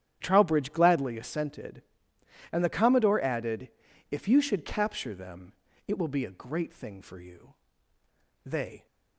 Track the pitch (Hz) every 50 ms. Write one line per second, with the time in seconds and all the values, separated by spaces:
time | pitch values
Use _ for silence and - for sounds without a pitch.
0 | _ _ _ _ - - 185 202 202 160 160 151 131 - - 165 170 175 175 143
1 | 139 127 117 110 110 - - 151 151 147 - - - - - 127 _ _ _ _
2 | _ _ _ _ _ _ - - - - - 175 175 170 - 175 214 240 262 254
3 | 208 202 208 - - 135 123 117 113 117 113 104 127 - _ _ _ _ _ _
4 | _ _ - 143 - 190 247 294 285 - 214 165 - - - 214 208 214 - -
5 | - 123 101 90 92 92 87 90 92 92 _ _ _ _ _ _ _ - 214 190
6 | 170 147 131 143 123 117 92 - - 123 147 175 170 - - - - 110 98 95
7 | 98 - 98 90 87 90 90 - 120 131 139 _ _ _ _ _ _ _ _ _
8 | _ _ _ _ _ _ _ _ _ 139 143 151 123 95 - - _ _ _ _
9 | _ _ _